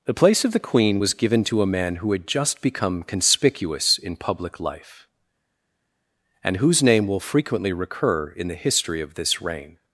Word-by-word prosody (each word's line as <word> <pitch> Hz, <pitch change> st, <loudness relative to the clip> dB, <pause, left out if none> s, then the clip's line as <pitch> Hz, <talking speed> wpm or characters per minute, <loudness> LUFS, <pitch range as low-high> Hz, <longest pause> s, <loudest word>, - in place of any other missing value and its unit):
The -, -, -3 dB
place 185 Hz, +6 st, +5 dB
of 265 Hz, -, +1 dB
the 230 Hz, -, 0 dB
Queen 110 Hz, -, +2 dB
was 100 Hz, -1 st, +1 dB
given 115 Hz, -1 st, +1 dB
to 110 Hz, 0 st, 0 dB
a -, -, +2 dB
man 90 Hz, -2 st, -2 dB
who 100 Hz, +4 st, -3 dB
had 90 Hz, -4 st, -5 dB
just 145 Hz, +1 st, -1 dB
become 95 Hz, -, -3 dB
conspicuous 95 Hz, -1 st, +3 dB
in -, -, -10 dB
public -, -, -7 dB
life, -, -, -11 dB, 1.3 s
and 95 Hz, +1 st, -2 dB
whose 160 Hz, -, +4 dB
name 115 Hz, -5 st, +5 dB
will 100 Hz, -1 st, -3 dB
frequently 110 Hz, -6 st, -2 dB
recur 85 Hz, -4 st, -3 dB
in 85 Hz, +4 st, -9 dB
the 85 Hz, -, -7 dB
history 80 Hz, 0 st, 0 dB
of 75 Hz, +1 st, -12 dB
this -, -, 0 dB
reign. 80 Hz, -2 st, -9 dB
100 Hz, 180 wpm, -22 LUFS, 85-120 Hz, 1.3 s, place